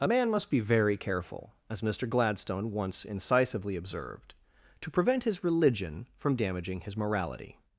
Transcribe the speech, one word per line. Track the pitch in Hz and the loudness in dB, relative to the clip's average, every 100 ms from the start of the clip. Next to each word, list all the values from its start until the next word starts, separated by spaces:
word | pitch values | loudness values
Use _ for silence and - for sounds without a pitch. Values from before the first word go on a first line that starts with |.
A | 151 | 2
man | 247 233 | 2 2
must | 214 - | 0 2
be | 131 | 0
very | 104 113 104 101 | 4 4 4 2
careful, | - 92 - - - _ _ | -2 -4 -4 -12 -14 _ _
as | 107 | -4
Mister | 110 101 120 | -2 -2 0
Gladstone | 123 113 104 - 95 110 | 2 2 0 -4 -4 -2
once | 104 95 - | -2 -2 -4
incisively | - 101 - 127 127 104 101 92 | -6 -8 2 2 4 -2 -4 -6
observed, | 92 87 64 50 - - _ _ - - | -6 -8 -8 -12 -16 -20 _ _ -20 -14
to | - | -4
prevent | 180 185 262 | 0 2 2
his | 233 190 | 0 -2
religion | 175 165 151 110 87 78 120 _ | 0 4 4 4 -4 -8 -12 _
from | 147 123 | -2 2
damaging | 101 90 87 92 | 0 -2 -4 -6
his | 104 101 | -6 -4
morality. | 104 104 82 58 - - _ | 0 0 -2 -6 -12 -18 _